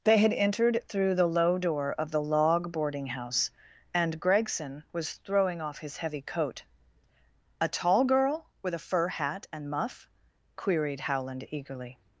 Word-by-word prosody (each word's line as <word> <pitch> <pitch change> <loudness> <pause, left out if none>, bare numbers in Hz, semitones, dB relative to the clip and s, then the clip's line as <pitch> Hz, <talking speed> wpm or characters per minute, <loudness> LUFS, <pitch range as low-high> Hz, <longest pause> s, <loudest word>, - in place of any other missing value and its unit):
They 220 0 +7
had 215 +1 +6
entered 230 +4 +3
through 195 -2 +1
the 180 -1 +4
low 170 +2 +3
door 150 -6 0
of 155 0 -3
the 155 -1 +1
log 160 +3 +3
boarding 145 -4 -2
house 120 -2 0 0.4
and 165 -2 +1
Gregson 175 -7 +1
was 165 -2 -3
throwing 190 -4 0
off 150 -2 -5
his 150 -2 -9
heavy 150 -3 -4
coat. 155 -4 -3 1.0
"A - - +3
tall 185 +8 +4
girl, 270 +4 +2 0.2
with 185 -2 -2
a 170 - -2
fur 170 +1 0
hat 150 +2 -3
and 150 -2 -7
muff?" 150 - -4 0.5
queried 150 -7 -1
Howland 130 -2 -3
eagerly. 130 -4 -8
165 Hz, 155 wpm, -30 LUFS, 145-185 Hz, 1.0 s, They